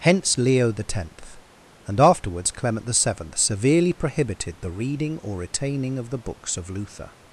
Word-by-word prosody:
Hence 175 +3 +5
Leo 125 -2 +3
X, 100 -5 -9 0.5
and 100 +4 -5
afterwards 105 - +5
Clement 110 -3 -4
the 120 +1 -6
Seventh., - - +2
severely 155 - +4
prohibited 125 - -4
the 90 - -8
reading 145 - -4
or 100 -2 -9
retaining 135 +8 -4
of 120 -2 -8
the 135 - -6
books 115 - -6
of 90 0 -10
Luther. 100 +1 -11
120 Hz, 155 wpm, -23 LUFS, 100-140 Hz, 0.5 s, Hence